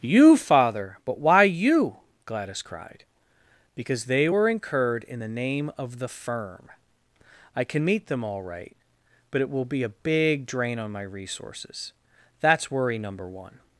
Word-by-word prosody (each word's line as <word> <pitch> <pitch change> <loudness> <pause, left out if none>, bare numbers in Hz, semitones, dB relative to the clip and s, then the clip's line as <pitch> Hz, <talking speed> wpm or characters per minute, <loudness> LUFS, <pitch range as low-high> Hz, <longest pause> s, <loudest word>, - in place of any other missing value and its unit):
"You, 300 +9 +9
Father! 110 - +2
But 130 - -5
why 180 +6 +8
you?" 220 - +3 0.3
Gladys 100 -3 -8
cried. - - -16 0.7
"Because 120 -1 -5
they 135 +5 +2
were 205 +5 +3
incurred 130 - -1
in 120 -2 -12
the 110 - -9
name 135 +6 -4
of 125 -3 -10
the 125 - -6
Firm. 115 -6 -9 0.9
I 125 - -1
can 150 +5 -3
meet 200 +5 0
them 135 -5 -4
all 100 -3 -7
right, 85 -1 -14 0.5
but 135 - -1
it 135 - -1
will 135 -1 -4
be 130 +1 -4
a 110 -3 -7
big 155 -4 +1
drain 120 -1 -4
on 110 -2 -8
my 100 - -10
resources. 95 -1 -11 0.5
That's 160 +1 +4
worry 130 -4 -2
number 100 -3 -10
one. 95 +1 -17
125 Hz, 160 wpm, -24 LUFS, 110-155 Hz, 0.9 s, You